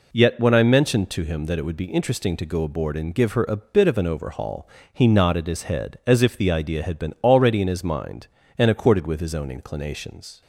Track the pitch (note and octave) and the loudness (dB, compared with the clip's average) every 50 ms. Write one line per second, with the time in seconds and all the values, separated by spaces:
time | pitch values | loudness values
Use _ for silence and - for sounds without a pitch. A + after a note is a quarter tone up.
0 | _ _ - A#2 A#2 A#2 - - A2+ A#2+ A#2 A#2 A#2 A#2 B2+ C3+ D3 - - A2 | _ _ 2 4 4 4 4 2 2 4 4 6 6 6 4 4 2 2 0 -2
1 | F#2 - - - E2+ D2+ E2+ D2+ D2+ D#2+ F2 D#2+ C#2+ E2 E2 D#2+ F#2 F2 - - | -2 -2 -4 -6 -4 -4 -4 -6 -4 -4 -4 -4 -4 -6 -6 -6 -8 -4 -4 -4
2 | E3 - B2 - - G2+ E2 - F2+ D#2 F2 E2 D#2+ D2+ D2 E2 D#2+ D2+ D2 D2+ | -4 -4 -6 -4 -4 -4 -4 -4 -6 -6 -4 -4 -4 -4 -4 -4 -4 -4 -4 -6
3 | D#2 E2 E2+ - A#2+ G#2 - B2 A2 - G#2+ G#2 _ _ - G#3 G3+ F3 B2 G#2+ | -6 -6 -2 0 -2 0 0 -2 -2 -2 -4 -8 _ _ 2 2 2 2 2 0
4 | F2+ E2+ D#2+ - - - - - A1 G#1+ G1+ - - _ - - - _ _ - | -2 -2 -4 -6 -8 -10 -8 -8 -8 -8 -10 -12 -14 _ -20 -20 -20 _ _ 2
5 | C3 A#2 G#2+ G#2 F2+ F2 E2+ E2+ D#2+ E2+ E2 - - - F2 C2 G#1 G1+ - - | 4 6 6 6 4 4 2 -2 -2 -4 -6 -6 -6 -6 -4 -4 -6 -8 -12 -6
6 | _ B2 B2+ A#2 B2 A#2 - - G2+ F2+ E2+ D#2+ D#2 D#2 D#2+ D2+ D#2 F#2 E2 D#2 | _ 2 4 4 4 0 2 0 0 0 0 0 -2 -2 -4 -4 -4 -6 -6 -6
7 | E2+ D#2 - _ - A#2+ C3 C3 B2+ A#2+ A2 G#2 F#2+ F#2 F2+ F2 F2 F2 D#2 C2+ | -8 -8 -8 _ 2 4 4 6 4 2 2 0 -2 -2 -4 -4 -4 -6 -6 -6
8 | G1+ G1+ G1+ - - _ _ _ _ _ _ - A#2+ A2+ G#2 - - B2+ G#2+ F#2 | -8 -10 -14 -16 -18 _ _ _ _ _ _ 2 2 2 2 4 4 4 4 4
9 | D2+ D#2 D#2+ D#2 E2+ D#2+ D#2+ D#2 C#2+ C2+ B1+ B1+ - - - D2+ C#2+ D2 C#2+ - | 2 -4 -6 -4 -6 -6 -6 -6 -6 -8 -10 -12 -12 -12 -10 -8 -8 -8 -10 -10
10 | - - - - - - - _ _ | -12 -14 -16 -18 -20 -20 -20 _ _